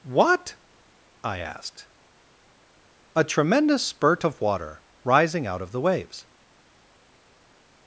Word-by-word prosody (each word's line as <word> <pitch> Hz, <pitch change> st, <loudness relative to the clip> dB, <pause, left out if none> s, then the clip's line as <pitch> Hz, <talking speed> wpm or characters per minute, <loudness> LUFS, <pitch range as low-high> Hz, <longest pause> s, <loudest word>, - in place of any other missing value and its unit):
"What?" 340 Hz, -, +2 dB, 0.7 s
I -, -, -5 dB
asked. -, -, -12 dB, 1.2 s
"A 160 Hz, -, +5 dB
tremendous 245 Hz, -, +2 dB
spurt 160 Hz, +4 st, +1 dB
of 165 Hz, -6 st, -2 dB
water 85 Hz, -7 st, -4 dB, 0.2 s
rising 160 Hz, +1 st, +3 dB
out 90 Hz, -5 st, -6 dB
of 95 Hz, -1 st, -11 dB
the 125 Hz, -, -5 dB
waves." 180 Hz, +1 st, -3 dB
155 Hz, 100 wpm, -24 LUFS, 125-185 Hz, 1.2 s, A